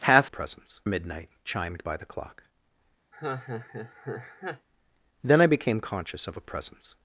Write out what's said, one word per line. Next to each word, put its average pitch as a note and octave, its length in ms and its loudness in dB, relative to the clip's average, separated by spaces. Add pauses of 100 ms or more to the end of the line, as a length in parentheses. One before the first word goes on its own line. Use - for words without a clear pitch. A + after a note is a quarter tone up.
Half C3+ 300 8
presence - 560 -12
midnight E2+ 460 -4 (160)
chimed F2 380 -6
by D#2 160 -6
the - 80 -14
clock. - 380 -12 (2750)
Then C#3+ 160 8
I E3+ 60 8
became C3+ 340 2
conscious - 480 -8
of F2+ 80 -12
a F2+ 60 -12
presence. - 520 -14 (100)